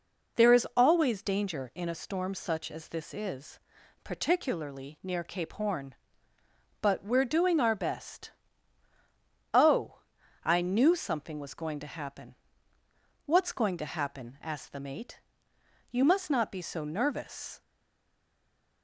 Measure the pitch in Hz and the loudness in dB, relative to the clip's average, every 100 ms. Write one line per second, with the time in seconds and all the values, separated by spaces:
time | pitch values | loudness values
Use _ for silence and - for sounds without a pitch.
0 | _ _ _ - 240 240 - - 262 339 | _ _ _ 4 8 8 4 4 4 6
1 | 285 208 - 196 202 147 131 - 170 165 | 2 0 -2 -2 -2 -4 -8 -4 -4 -4
2 | - 190 185 190 - 160 - 160 - 165 | -6 -4 -4 -4 -4 -4 -4 -12 -8 -8
3 | - 196 214 135 143 - _ _ - _ | -8 -6 -6 -6 -12 -20 _ _ -20 _
4 | - 180 - 349 - 175 147 135 139 156 | -12 -6 0 0 0 -4 -6 -8 -10 -10
5 | 185 180 165 196 160 - 214 160 135 - | -6 -4 -4 -6 -6 -4 -2 -2 -6 -16
6 | _ _ _ _ _ _ _ _ 208 190 | _ _ _ _ _ _ _ _ 0 0
7 | 202 247 262 320 359 330 233 208 170 131 | 0 0 2 2 4 4 2 0 -2 -4
8 | - - - _ _ _ _ _ _ _ | -8 -16 -18 _ _ _ _ _ _ _
9 | _ _ _ _ _ 240 311 196 113 - | _ _ _ _ _ 6 6 6 0 -14
10 | _ _ _ _ - 175 180 202 285 349 | _ _ _ _ 0 0 2 4 4 4
11 | - 156 - 151 143 - 160 151 143 165 | -2 -4 -4 -10 -10 -8 -6 -6 -8 -8
12 | 143 - 127 127 _ _ _ _ _ _ | -8 -10 -18 -18 _ _ _ _ _ _
13 | _ _ - 339 - - 214 170 143 170 | _ _ 2 2 2 -2 0 0 -6 -4
14 | 143 - 120 139 160 147 - 139 139 139 | -4 -4 -12 -10 -6 -6 -8 -10 -8 -8
15 | 247 - _ _ _ _ _ _ _ 240 | -10 -16 _ _ _ _ _ _ _ 2
16 | 269 392 - 269 220 185 - 170 151 170 | 4 4 2 0 0 -4 -6 -6 -4 -2
17 | 277 196 117 - - - _ _ _ _ | -2 -2 -8 -12 -12 -14 _ _ _ _
18 | _ _ _ _ _ _ _ _ | _ _ _ _ _ _ _ _